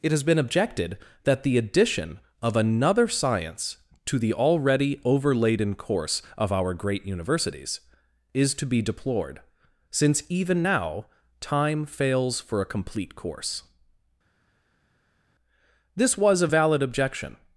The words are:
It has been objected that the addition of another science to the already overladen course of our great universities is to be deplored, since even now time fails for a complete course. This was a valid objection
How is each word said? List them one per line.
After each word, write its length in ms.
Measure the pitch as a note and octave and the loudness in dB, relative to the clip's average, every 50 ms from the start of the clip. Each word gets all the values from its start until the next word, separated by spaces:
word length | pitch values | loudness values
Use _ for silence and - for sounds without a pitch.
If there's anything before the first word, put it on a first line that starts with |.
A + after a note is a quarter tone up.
It 100 | - D#3 | 0 0
has 120 | D#3 D3+ C#3 | -2 0 2
been 160 | D#3+ E3 D#3 | 2 2 2
objected 580 | C#3 A#2 - F3 G#3 A3+ - - E2+ E2 F#2 - - - - _ _ | 2 2 0 0 0 0 -2 -6 -6 -6 -6 -12 -16 -20 -20 _ _
that 200 | C#3 C3 B2+ - | 0 0 2 0
the 140 | C#3+ B2+ | 2 2
addition 600 | A#2+ A2+ G#2 - F3+ A3 A#3 - - D#2+ E2 D#2 - _ _ _ _ | 2 0 2 2 2 2 2 0 -6 -6 -8 -12 -16 _ _ _ _
of 140 | - A#2 G#2+ | -4 0 2
another 520 | A2+ A2 A2 A2 A2+ C3 E3 G3+ A#3 A#3 | 2 2 2 2 2 2 2 4 2 2
science 720 | A3+ - - - C3+ A#2 F#2 D#2+ D#2+ - - - - - _ _ _ _ _ _ | 2 0 -2 0 0 0 -2 -4 -6 -8 -8 -8 -8 -10 _ _ _ _ _ _
to 120 | - - | -4 -2
the 160 | B2 A2+ G#2+ - | 0 0 0 0
already 640 | - B2+ D3+ E3+ E3 C3+ C3+ C3+ C3+ C#3 C#3+ C#3 | 2 2 2 2 2 2 2 2 2 2 0 -2
overladen 800 | - - B2 C3+ C#3 C#3 C#3+ C3 A#2 A2+ A2+ A2+ G#2+ G#2+ G2+ G2+ | -2 2 2 2 4 4 2 2 4 4 2 2 2 0 -2 -2
course 440 | - - - G#2+ F2+ D#2 - - - - - - | -6 -4 -2 -2 -2 0 -2 -6 -6 -6 -12 -4
of 140 | - A2 F#2 | -4 -2 0
our 220 | G2+ F#2+ F2+ F#2 F2+ | 0 0 0 -2 -2
great 320 | E2+ - G2+ G2+ G2+ - | -2 -2 -2 -2 -2 -4
universities 760 | G2 G2 F2 E2 A2+ D#3 E3 - - - C2+ C2+ - - - _ _ _ _ _ _ _ _ _ _ _ | -6 -8 -6 -2 -2 -2 0 0 -4 -6 -8 -8 -10 -10 -10 _ _ _ _ _ _ _ _ _ _ _
is 200 | C3 C#3 C3+ C#3 | 0 2 2 0
to 100 | - D3 | -4 -2
be 160 | B2+ B2 A#2 | 0 0 0
deplored, 600 | A2 A2+ - - - C3+ B2 G#2 E2 C2+ C2+ - - _ _ _ _ _ _ _ _ _ | 0 -2 -4 -4 -4 -4 -2 -2 -4 -6 -10 -18 -20 _ _ _ _ _ _ _ _ _
since 320 | - - D3 D3 D3 - - - | -2 2 2 2 2 0 -2 -4
even 340 | F3 F3+ F#3+ F3 F#3 F3 | -4 -4 -2 0 0 0
now 460 | E3+ F#3+ G3 C3 F2 D#2+ D2+ G2 - _ _ _ _ _ _ _ | 0 0 0 -2 -2 -4 -6 -8 -12 _ _ _ _ _ _ _
time 440 | - - D3 C#3+ D3 D3+ D3+ D3+ D3+ | -6 -4 -2 0 0 0 -2 -2 -6
fails 540 | C#3+ - - C#3 C3+ C3 C3 B2+ B2+ A#2+ - | -8 -4 -2 0 0 2 0 0 -2 -4 -6
for 220 | - - A2+ G#2 | -8 -4 -4 -4
a 80 | F#2+ - | -2 -2
complete 460 | - G#2+ F#2 - - A2 - - - | -4 -6 -6 -6 -6 -8 -8 -8 -10
course. 480 | - - F2 D2 - - - - - - _ _ _ _ _ _ _ _ _ _ _ _ _ _ _ _ _ _ _ _ _ _ _ _ _ _ _ _ _ _ _ _ _ _ _ _ _ _ _ _ _ _ _ _ _ _ | -10 -10 -10 -8 -8 -10 -10 -10 -10 -14 _ _ _ _ _ _ _ _ _ _ _ _ _ _ _ _ _ _ _ _ _ _ _ _ _ _ _ _ _ _ _ _ _ _ _ _ _ _ _ _ _ _ _ _ _ _
This 220 | F#3 B3 B3+ - | 0 2 2 2
was 240 | - G3+ G#3 G3 F3+ | 4 4 4 4 4
a 60 | F3 | 2
valid 360 | D#3 D#3 D#3+ D#3 D#3 D#3 C#3 | 2 4 4 4 4 4 2
objection 560 | C#3 C3 A#2 - C3+ C3 - - - D2 - _ _ _ _ | 0 -2 0 -2 -2 -2 -2 -8 -12 -12 -14 _ _ _ _